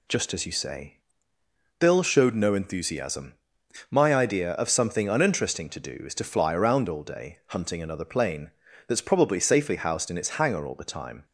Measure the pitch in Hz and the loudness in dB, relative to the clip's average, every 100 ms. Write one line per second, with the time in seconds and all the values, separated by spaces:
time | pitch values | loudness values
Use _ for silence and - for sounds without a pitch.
0 | _ 120 - 92 87 - 65 69 71 _ | _ -4 -2 -6 -4 -6 -6 -8 -12 _
1 | _ _ _ _ _ _ _ _ 170 180 | _ _ _ _ _ _ _ _ 4 6
2 | 175 - 127 117 104 101 92 95 82 78 | 6 6 6 4 2 2 -2 -4 -4 -6
3 | 67 - 67 _ _ _ _ - - 131 | -6 -8 -10 _ _ _ _ -20 -2 4
4 | 151 135 123 98 87 - 113 - 113 - | 4 4 2 0 -2 -2 0 2 2 0
5 | 101 110 196 - 98 - 78 - 67 65 | 0 2 2 0 -2 -4 -8 -10 -12 -12
6 | 69 - - 107 80 85 110 135 98 76 | -10 -8 -2 0 2 2 2 2 0 -6
7 | 73 71 65 - _ 95 85 85 80 80 | -8 -12 -12 -16 _ -6 -6 -6 -8 -8
8 | - 123 110 76 73 _ _ - - 117 | -4 -2 -2 -2 -12 _ _ -20 -4 -4
9 | - 185 123 92 - 147 143 87 85 82 | 2 4 4 4 4 2 2 -2 -2 -2
10 | - 87 - - 156 87 71 65 78 - | -4 -6 -6 -2 -2 -2 -6 -10 -10 -10
11 | 62 57 - | -12 -14 -18